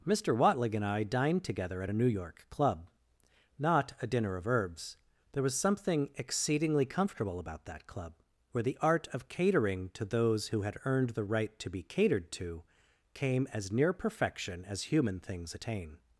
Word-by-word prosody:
Mister 210 +2 +2
Watling 120 -3 +4
and 105 -1 -1
I 105 +1 0
dined 140 - +1
together 95 -1 -4
at 95 - -4
a - - -3
New 120 +3 +4
York 90 -8 -3
club. 85 +3 0 0.7
not 150 -4 +4
a 125 - -3
dinner 110 -6 0
of 90 - -9
herbs. 95 -10 -1 0.4
There 135 - 0
was 135 -1 +2
something 190 -7 +2
exceedingly 150 -2 +2
comfortable 115 - -2
about 80 -3 -10
that - - -13
club, 85 -2 -11 0.4
where 120 -2 0
the 130 +4 -2
art 160 +1 +3
of 130 -1 -8
catering 105 - +2
to 110 0 -5
those 110 0 +2
who 110 -2 0
had 105 0 -5
earned 130 -2 +2
the 110 -1 -3
right 110 0 -1
to - - -7
be 95 -2 -7
catered 140 - +2
to 85 -2 -8 0.5
came 135 -1 0
as 100 -2 -5
near 145 +10 +4
perfection 175 - -3
as 100 +7 -5
human 115 -12 +3
things 85 -1 -9
attain. 95 -10 -7
115 Hz, 180 wpm, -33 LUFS, 95-140 Hz, 0.7 s, Watling